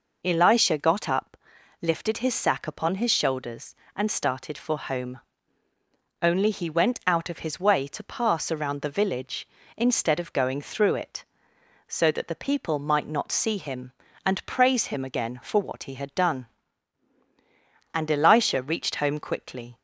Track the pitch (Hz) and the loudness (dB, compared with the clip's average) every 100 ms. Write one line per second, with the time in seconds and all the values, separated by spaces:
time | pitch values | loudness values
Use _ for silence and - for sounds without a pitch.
0 | _ _ 180 170 180 233 - 151 160 196 | _ _ -2 4 6 6 2 4 2 2
1 | - 135 _ - _ - - _ 165 156 | 0 -2 _ -20 _ -20 -20 _ -2 0
2 | - 220 254 - 165 131 - - 160 190 | -2 0 -2 0 0 0 -4 -2 -2 0
3 | 233 - 139 131 120 120 - _ - - | 0 0 0 -2 -6 -12 -14 _ -14 -4
4 | 208 - 139 131 - 151 - 151 - 131 | -2 0 -2 -2 -8 -10 -4 -4 -2 -4
5 | 123 127 _ _ _ _ _ _ _ _ | -4 -10 _ _ _ _ _ _ _ _
6 | _ _ 170 180 208 202 170 160 202 247 | _ _ 0 4 2 0 -2 2 2 2
7 | - 170 - 165 160 - 190 165 143 - | 0 0 -2 -6 -6 0 2 2 0 -8
8 | - - 233 160 - 156 147 143 147 147 | -12 -2 2 2 0 -2 -2 -2 -4 0
9 | 208 127 131 - - _ - - 240 - | 0 -2 -6 -12 -12 _ -20 0 2 4
10 | - 156 170 - 127 135 - - 202 131 | 2 0 0 0 0 0 -6 2 2 2
11 | - - - _ _ _ _ _ _ - | -4 -12 -18 _ _ _ _ _ _ 2
12 | 160 151 - 165 - 285 - 147 147 151 | 2 2 -6 -6 -2 -4 -2 -2 2 0
13 | - - - - 226 208 143 127 127 _ | 0 -4 -2 -2 -2 -4 -6 -8 -10 _
14 | _ - 185 190 - - 254 254 - 220 | _ -6 -2 -2 -4 2 4 4 -2 -4
15 | 131 131 117 123 - - 123 - - 131 | -4 -2 -4 -6 0 0 0 -10 -10 -8
16 | 139 - 180 135 120 _ _ _ _ _ | -6 0 2 0 -8 _ _ _ _ _
17 | _ _ _ _ _ _ _ _ _ 160 | _ _ _ _ _ _ _ _ _ -4
18 | 156 143 160 226 - 131 131 170 - - | 0 4 6 6 4 -2 -2 -4 -4 0
19 | 147 147 - - - 131 120 117 | 0 0 -4 -6 -6 -12 -12 -16